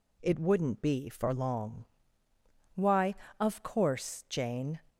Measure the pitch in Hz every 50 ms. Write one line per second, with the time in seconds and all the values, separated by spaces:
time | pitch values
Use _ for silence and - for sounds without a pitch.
0 | _ _ _ _ - 170 175 156 160 175 202 190 165 135 101 - - 151 143 127
1 | 143 - - - - 123 131 127 131 131 123 113 107 110 117 - 113 _ _ _
2 | _ _ _ _ _ _ _ _ _ _ _ _ _ _ _ 185 190 202 196 190
3 | 185 190 196 - - - - _ - 220 208 - - - - 233 190 151 131 127
4 | - - - - - _ - 147 127 117 120 123 131 143 160 160 _ _ _